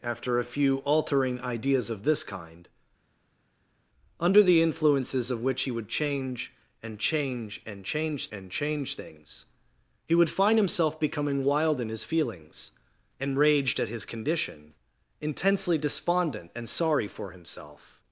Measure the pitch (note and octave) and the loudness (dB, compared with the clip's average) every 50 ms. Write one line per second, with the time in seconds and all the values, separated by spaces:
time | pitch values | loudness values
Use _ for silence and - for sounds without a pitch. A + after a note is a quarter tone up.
0 | - A#2+ A#2 - - C3 A#2+ B2 A#2+ - - C#3+ C#3+ C#3 C3+ C3+ - C#3+ D3 D#3 | -4 -4 -6 -4 -2 0 0 0 -2 -2 0 0 2 2 2 0 0 2 2 2
1 | D3 - C#3+ C3+ C3 B2+ B2 B2 B2+ B2+ A#2+ A2+ A2+ C#3 C#3 C3 A2 A#2 A2+ G2 | 2 2 0 0 0 0 -2 -4 -4 -6 -6 -4 0 0 0 0 0 -2 -4 -2
2 | G#2 C#3+ D#3 - - - G2+ F#2 E2+ E2 E2 F2 F2 - _ _ _ _ _ _ | 0 0 0 0 0 -4 -8 -10 -10 -14 -18 -20 -20 -20 _ _ _ _ _ _
3 | _ _ _ _ _ _ _ _ _ _ _ _ _ _ _ _ _ _ _ _ | _ _ _ _ _ _ _ _ _ _ _ _ _ _ _ _ _ _ _ _
4 | _ _ _ _ E3 F3+ G3 G#3 G3+ F3+ F3 D#3+ E3 E3 D#3 - D#3 D3+ C#3+ C#3 | _ _ _ _ 0 6 6 6 6 8 6 6 4 2 0 2 2 4 4 4
5 | C3 - - B2+ A2+ A#2 B2+ A2+ A#2 C3 C3 - - C3+ A#2+ A#2 A2 - - - | 2 0 0 0 0 0 -2 0 0 -2 0 0 -2 -2 -2 -4 -4 -2 -2 -2
6 | D3+ D3 C#3+ C#3 C3 C3 B2 A#2+ - - _ _ _ _ _ _ - A2+ A2 G#2 | -2 -2 -2 -4 -4 -4 -6 -6 -8 -10 _ _ _ _ _ _ -12 -10 -6 -2
7 | - - D#3+ D3+ C#3+ C3+ B2+ A#2+ A2+ G#2 - - - A2+ G2+ G2 F#2+ - - D3+ | -2 0 0 0 -2 -2 -4 -6 -6 -8 -10 -10 -10 -12 -12 -8 -6 -4 -2 -2
8 | D#3+ D#3+ D3+ C3 - - A2 G2+ F#2+ F#2 - - C#3+ D3+ D3+ D3+ C#3 - - - | -2 -2 -2 -4 -4 -4 -6 -12 -10 -6 -6 -4 -2 -2 -2 -4 -4 -4 -6 -6
9 | F#2+ E2 D#2 D2+ D#2 - - - - _ _ _ _ _ _ _ _ _ _ _ | -8 -12 -14 -18 -16 -14 -14 -14 -14 _ _ _ _ _ _ _ _ _ _ _
10 | _ - E3 E3+ E3+ D3+ - - G3 G#3+ A3+ A3+ G#3 F#3 - - E3 D#3 D3+ - | _ 0 4 4 4 2 2 2 4 4 4 4 4 4 2 2 2 0 0 0
11 | D#3+ D3 - D3+ D3 C#3+ C#3 C#3 C3 C#3 C#3+ D3 D#3+ D#3+ D3+ B2+ A#2 A2 A2+ A2+ | -2 -2 0 -2 -2 0 0 2 2 2 2 2 2 2 0 0 -2 -4 -2 -4
12 | - - E3 E3 D3 A#2+ G2 E2+ D#2 D2+ - - - - _ _ _ _ _ _ | -2 0 0 0 0 0 -4 -10 -14 -12 -10 -10 -10 -10 _ _ _ _ _ _
13 | _ _ _ _ C3+ C#3+ C3+ C3+ D3 D3+ D3+ C#3+ C#3 B2+ - - B2 G2 A#2 A2+ | _ _ _ _ -4 -2 2 4 4 4 4 4 2 0 0 0 -2 -2 -2 -6
14 | - - - A2+ A2 C#3 - - - - E2 D2+ D2+ D2+ - _ _ _ _ _ | -6 -6 -6 -4 -2 0 0 0 -2 -4 -6 -14 -18 -20 -20 _ _ _ _ _
15 | _ _ _ _ D3+ D3+ C3 - - G3 G3 F#3+ - F3+ E3+ D3+ C#3+ C#3+ - - | _ _ _ _ -6 0 0 2 4 4 4 4 4 4 2 2 2 2 0 2
16 | - F3 F3 F3+ F3 D#3+ A2+ G2+ E2+ - _ A#2+ A#2+ A2+ - - E3 D#3+ D#3 C3 | 2 0 2 2 0 0 -2 -6 -10 -10 _ -6 -2 0 2 2 2 2 2 0
17 | G#2+ G2 - - G#2 F#2 E2+ F2+ E2+ - - F2+ D#2+ D2 D2 - - - - - | 0 -2 -6 -8 -8 -8 -8 -6 -2 -2 -2 -2 -4 -14 -16 -18 -20 -20 -20 -20
18 | _ _ | _ _